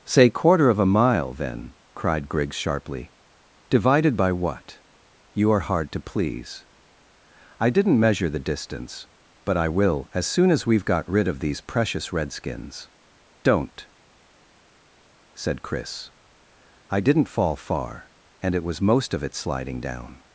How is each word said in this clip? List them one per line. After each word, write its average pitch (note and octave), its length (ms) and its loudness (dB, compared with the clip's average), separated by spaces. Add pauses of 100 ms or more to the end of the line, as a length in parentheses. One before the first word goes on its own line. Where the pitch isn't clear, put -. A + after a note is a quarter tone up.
"Say B2 280 6
quarter D#3+ 380 4
of G#2 100 2
a G2+ 60 4
mile G2 460 4
then," B1 440 -8 (180)
cried D#2+ 340 -2
Griggs D2 280 -2
sharply. C#2 580 -6 (560)
"Divided C3 480 4
by F#2 160 2
what?" F2 460 -6 (540)
"You G#2 180 2
are G#2+ 80 4
hard E2+ 320 -2
to - 80 -6
please. C#2 680 -6 (920)
I A2+ 100 2
didn't F3+ 300 4
measure G#2+ 300 2
the D2 100 -4
distance; - 680 -8 (380)
but F#2 120 0
I E2 120 0
will E2 440 0
as F2+ 120 -4
soon F3+ 240 2
as D3+ 160 2
we've A2 200 2
got E2+ 220 0
rid F#2+ 200 2
of D2 120 -4
these D2 220 -4
precious - 500 -4
redskins." C2 800 -8 (540)
"Don't," F#2+ 440 0 (1500)
said - 300 -4
Chris. - 480 -10 (800)
"I G2+ 100 0
didn't C#3+ 300 2
fall E2+ 260 0
far, B1 560 -8 (300)
and F#2 120 -2
it F2 100 0
was E2+ 180 -4
most A2+ 320 2
of D2+ 100 -4
it C#2 100 -6
sliding C2 460 -6
down." B1 420 -10 (140)